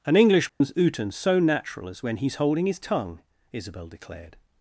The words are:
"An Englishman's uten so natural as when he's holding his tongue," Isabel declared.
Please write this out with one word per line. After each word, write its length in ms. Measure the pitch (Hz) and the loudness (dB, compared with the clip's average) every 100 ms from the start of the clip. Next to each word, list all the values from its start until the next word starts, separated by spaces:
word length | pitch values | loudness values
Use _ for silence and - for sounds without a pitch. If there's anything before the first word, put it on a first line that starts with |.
"An 120 | - | 4
Englishman's 580 | 170 226 185 - _ 139 | 6 8 6 2 _ -2
uten 360 | - 175 135 104 | 2 2 2 -6
so 280 | - 190 185 | -4 0 2
natural 480 | 160 147 - - 92 | 2 0 -6 -12 -12
as 140 | 92 | -8
when 160 | 120 110 | -6 -2
he's 180 | 131 | -4
holding 300 | - 147 156 | 0 0 0
his 140 | 190 180 | -2 -4
tongue," 420 | - 180 95 82 _ _ _ | -4 -4 -4 -12 _ _ _
Isabel 360 | 120 90 85 85 | -12 -12 -14 -14
declared. 500 | 85 - 82 82 - _ _ | -16 -16 -16 -18 -20 _ _